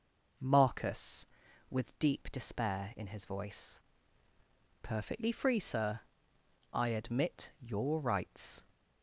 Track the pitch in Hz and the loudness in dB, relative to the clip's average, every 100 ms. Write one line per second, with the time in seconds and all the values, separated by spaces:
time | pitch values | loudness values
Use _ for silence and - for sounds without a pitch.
0 | _ _ _ _ 131 139 131 - 104 - | _ _ _ _ 4 6 6 4 -2 -2
1 | - - - - - - - 131 - _ | -2 -2 -6 -18 -20 -20 -4 -2 -2 _
2 | 151 135 - 127 - - 110 95 98 113 | 2 2 -4 -2 -2 2 0 0 -4 -8
3 | 101 104 - 98 98 - - - _ _ | -8 -6 -4 -4 -2 -2 -2 -4 _ _
4 | _ _ - _ _ _ _ _ - 110 | _ _ -20 _ _ _ _ _ -4 -4
5 | - - 226 220 269 240 - 120 107 107 | -4 -2 -2 0 0 2 0 0 -2 -4
6 | - _ _ _ _ _ _ - 120 110 | -10 _ _ _ _ _ _ -2 0 -2
7 | - 120 165 - - - 117 104 135 156 | -2 0 0 -4 -12 -12 -6 -2 0 0
8 | 135 101 - - - - - _ _ _ | 0 0 -2 -2 0 0 -6 _ _ _